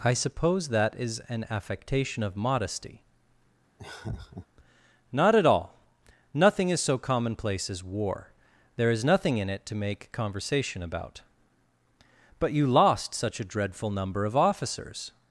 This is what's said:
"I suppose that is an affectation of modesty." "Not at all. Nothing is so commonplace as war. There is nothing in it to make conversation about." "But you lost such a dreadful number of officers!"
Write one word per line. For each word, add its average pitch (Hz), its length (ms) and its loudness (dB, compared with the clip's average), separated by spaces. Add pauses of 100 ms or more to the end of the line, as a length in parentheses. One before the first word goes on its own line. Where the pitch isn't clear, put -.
"I 123 120 4
suppose 165 540 0
that 110 280 2
is 117 320 -6
an 113 220 -4
affectation 113 720 -4
of 98 120 -4
modesty." 110 680 -4 (2000)
"Not 175 240 4
at 208 100 6
all. 101 360 4 (520)
Nothing 185 360 4
is 175 100 2
so 135 180 2
commonplace 117 720 -2
as 92 140 -6
war. 95 480 -4 (460)
There 117 140 4
is 113 120 0
nothing 151 340 4
in 98 120 -2
it 98 160 -6
to - 100 -10
make 104 380 -4
conversation 104 680 -4
about." 85 420 -8 (1160)
"But 160 140 0
you 147 140 4
lost 143 460 4
such - 280 -4
a 107 40 -4
dreadful 101 460 -4
number 98 320 -2
of 107 140 0
officers!" - 720 -2 (200)